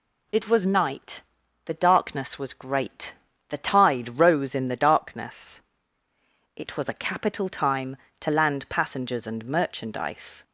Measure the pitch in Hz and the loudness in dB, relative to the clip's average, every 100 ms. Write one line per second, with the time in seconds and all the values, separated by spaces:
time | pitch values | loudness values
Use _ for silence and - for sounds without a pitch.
0 | _ _ _ 214 208 226 185 196 151 139 | _ _ _ -2 2 2 4 2 0 -4
1 | - - _ _ _ _ - 156 180 185 | -10 -14 _ _ _ _ -10 2 6 6
2 | - 139 131 - 135 - 131 139 127 - | 4 -6 -6 -6 -6 -8 -2 -2 -2 -8
3 | - - _ _ _ - - 202 190 127 | -12 -12 _ _ _ -6 2 6 6 4
4 | 117 120 170 151 135 135 131 123 147 156 | -4 6 6 6 0 -2 -2 2 4 4
5 | - 117 117 - - - _ _ _ _ | 2 -12 -12 -12 -14 -16 _ _ _ _
6 | _ _ _ _ _ - - - 135 - | _ _ _ _ _ -14 -10 -6 -6 -6
7 | - 185 214 - 92 - 143 135 131 135 | -8 -4 -4 -2 -6 0 0 0 -4 -12
8 | _ _ - 151 156 139 - - 156 139 | _ _ -2 2 2 0 -4 -4 -2 -4
9 | 123 120 113 113 117 156 180 - 113 - | -4 -6 -4 -8 -2 -2 -2 -4 -8 -6
10 | 78 - - - _ | -6 -8 -14 -16 _